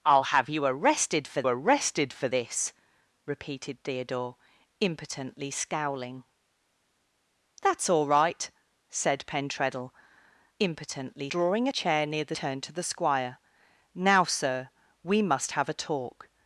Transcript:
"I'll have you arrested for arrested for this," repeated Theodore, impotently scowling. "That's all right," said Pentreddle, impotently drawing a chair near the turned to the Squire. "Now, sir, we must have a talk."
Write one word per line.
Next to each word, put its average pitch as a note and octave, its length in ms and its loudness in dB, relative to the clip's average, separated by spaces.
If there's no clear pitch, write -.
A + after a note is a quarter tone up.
"I'll C#3 300 6
have C3+ 160 4
you D3+ 160 0
arrested D#3 600 2
for C#3 200 -4
arrested C#3+ 640 2
for B2+ 180 -4
this," - 440 -2
repeated C#3+ 580 -8
Theodore, B2+ 540 -4
impotently C#3+ 720 -4
scowling. C3 720 -6
"That's - 280 0
all D3+ 180 4
right," D3 420 4
said - 380 -2
Pentreddle, C#3 680 -4
impotently C#3+ 720 -4
drawing F3+ 400 2
a C4+ 40 2
chair D3+ 360 0
near D3+ 180 -2
the D#3 120 -4
turned C3+ 320 -4
to - 80 -16
the E3+ 120 -6
Squire. C3 540 0
"Now, F#3 300 6
sir, C3 460 -2
we G3+ 180 2
must D3+ 300 0
have D3 180 -2
a D#3 80 -6
talk." - 500 -6